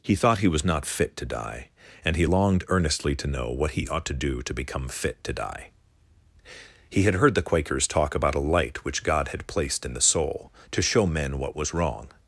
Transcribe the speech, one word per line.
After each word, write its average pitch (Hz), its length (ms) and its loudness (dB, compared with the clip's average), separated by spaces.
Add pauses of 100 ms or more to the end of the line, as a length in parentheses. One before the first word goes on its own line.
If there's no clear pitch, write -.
He 104 140 4
thought 113 240 4
he 101 80 4
was 78 180 2
not 78 200 0
fit - 320 -2
to - 80 -8
die, 57 440 -8 (340)
and 80 120 0
he 80 100 2
longed 92 460 4
earnestly 78 480 2
to 71 100 -6
know 64 240 -4
what 71 200 0
he - 160 -4
ought 78 180 -4
to - 80 -4
do 65 300 -2
to - 100 -6
become 65 340 -6
fit - 380 -6
to - 80 -6
die. 50 380 -8 (1160)
He 98 140 2
had 98 120 4
heard 113 200 4
the 98 60 4
Quakers 76 460 0
talk - 280 0
about 71 200 2
a 73 40 2
light 76 460 0
which - 180 -4
God 76 260 0
had - 180 -8
placed - 380 -4
in 62 80 -6
the 58 80 -6
soul, - 500 0 (200)
to - 100 0
show 107 240 4
men 73 320 0
what 67 180 -4
was 76 180 -4
wrong. 64 360 -2 (200)